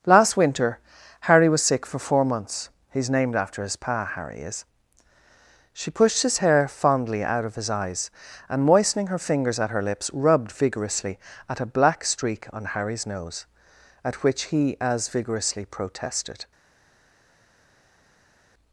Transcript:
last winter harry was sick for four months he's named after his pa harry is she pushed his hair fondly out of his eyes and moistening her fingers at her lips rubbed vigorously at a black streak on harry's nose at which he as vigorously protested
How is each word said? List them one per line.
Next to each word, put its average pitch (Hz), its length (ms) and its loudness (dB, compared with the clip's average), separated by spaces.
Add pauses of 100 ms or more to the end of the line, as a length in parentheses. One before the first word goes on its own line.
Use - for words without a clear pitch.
last 202 280 8
winter 139 440 2 (420)
harry 165 260 8
was 156 140 4
sick - 240 0
for - 140 -8
four 139 260 2
months 117 460 -6 (200)
he's 131 200 -2
named 131 240 0
after 101 260 -4
his 101 140 -6
pa 117 280 -4
harry 71 360 -10
is 78 260 -12 (1080)
she - 180 -10
pushed - 320 2
his 247 160 0
hair 151 280 4
fondly 123 560 0
out 113 220 -2
of 107 80 -8
his 110 160 -8
eyes 98 400 -4 (400)
and 135 160 0
moistening 202 420 4
her 185 120 -4
fingers 127 400 -2
at 110 100 -2
her 107 140 -2
lips 101 280 -4
rubbed 139 400 2
vigorously 104 680 -4 (280)
at 131 140 -6
a 120 60 -4
black 139 360 2
streak - 480 -6
on 107 140 -12
harry's 107 400 -6
nose 92 400 -10 (580)
at - 200 -6
which 139 220 0
he 147 360 0
as 123 260 -2
vigorously 110 580 -4
protested - 800 -8 (2250)